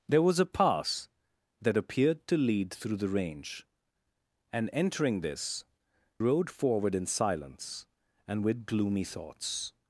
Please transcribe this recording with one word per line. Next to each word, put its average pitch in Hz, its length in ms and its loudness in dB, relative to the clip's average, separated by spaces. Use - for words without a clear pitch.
There 151 140 6
was 175 180 4
a 185 60 4
pass 135 640 0
that 107 160 2
appeared 139 500 0
to 175 100 2
lead 107 360 2
through 110 240 -6
the 101 100 -2
range; 87 580 -4
and 113 220 -2
entering 143 480 0
this, - 420 -6
rode 147 320 2
forward 104 460 0
in 92 100 0
silence 78 800 -4
and 104 160 -2
with 113 220 0
gloomy 101 380 0
thoughts. - 680 -10